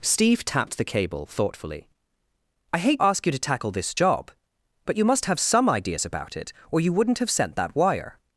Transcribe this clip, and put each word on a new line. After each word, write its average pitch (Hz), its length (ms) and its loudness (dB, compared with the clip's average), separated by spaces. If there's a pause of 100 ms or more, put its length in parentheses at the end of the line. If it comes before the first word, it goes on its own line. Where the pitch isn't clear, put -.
Steve 233 420 4
tapped - 340 -2
the - 60 -2
cable 82 420 -2
thoughtfully. - 640 -4 (840)
"I 165 40 0
hate 254 220 2
ask 196 260 2
you 170 60 4
to 135 80 -4
tackle 123 320 -2
this 92 240 -4
job, 175 380 0 (540)
but - 120 0
you 214 80 4
must 254 200 2
have 180 140 0
some 165 300 2
ideas 95 360 -2
about 78 320 -8
it - 160 -10 (180)
or 160 80 2
you 175 140 2
wouldn't 226 260 2
have 247 120 -2
sent 95 240 -2
that 90 200 -4
wire." 156 420 0 (200)